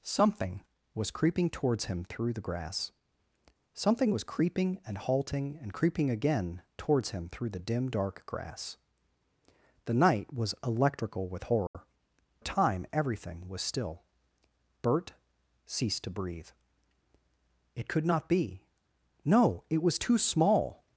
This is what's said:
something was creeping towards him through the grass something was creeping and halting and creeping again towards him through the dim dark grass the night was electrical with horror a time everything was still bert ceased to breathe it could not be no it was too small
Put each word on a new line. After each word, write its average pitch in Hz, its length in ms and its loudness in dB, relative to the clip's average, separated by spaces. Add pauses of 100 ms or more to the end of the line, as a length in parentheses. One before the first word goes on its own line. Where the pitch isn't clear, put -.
something 107 600 0 (320)
was 110 160 -2
creeping 170 400 2
towards 120 340 0
him 90 180 -2
through 117 300 -4
the 110 80 -4
grass 87 500 -6 (800)
something 226 380 2
was 117 120 0
creeping 185 600 0
and 104 120 -6
halting 139 640 -2
and - 120 -10
creeping 165 360 2
again 110 540 0 (120)
towards - 360 2
him 87 180 -6
through 117 220 -6
the 98 80 -6
dim 120 300 -2
dark 98 360 -2
grass - 520 -8 (1080)
the 120 80 -2
night 127 400 4
was 113 300 -2
electrical 120 640 0
with 90 160 -8
horror - 420 -2 (540)
a - 40 -20
time 110 500 0
everything 98 540 -4
was 92 140 -10
still 90 420 -6 (800)
bert 135 320 0 (540)
ceased - 380 -2
to 101 60 -6
breathe 90 380 -6 (1300)
it 123 120 -6
could 156 180 0
not 165 200 0
be 120 380 0 (580)
no 165 460 4
it 156 140 2
was 170 160 4
too - 180 4
small 160 680 2 (140)